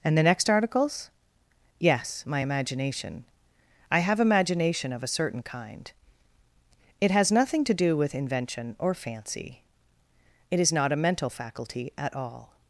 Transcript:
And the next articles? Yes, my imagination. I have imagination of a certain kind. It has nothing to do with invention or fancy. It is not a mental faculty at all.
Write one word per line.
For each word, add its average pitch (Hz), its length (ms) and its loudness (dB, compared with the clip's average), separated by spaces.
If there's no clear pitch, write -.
And 156 140 4
the 160 60 6
next 175 260 4
articles? 233 600 0
Yes, 156 460 0
my 143 160 -2
imagination. 135 840 -4
I 165 80 4
have 208 200 0
imagination 170 720 2
of 123 120 -6
a 127 40 -6
certain 131 340 -4
kind. - 500 -14
It 196 120 2
has 196 200 4
nothing 269 340 4
to 226 80 2
do 170 220 4
with 147 200 0
invention 123 640 -4
or 180 140 -2
fancy. - 680 -10
It 180 100 2
is 170 120 4
not 143 200 2
a 147 40 2
mental 156 340 0
faculty 120 680 -8
at 139 180 -4
all. 120 400 -10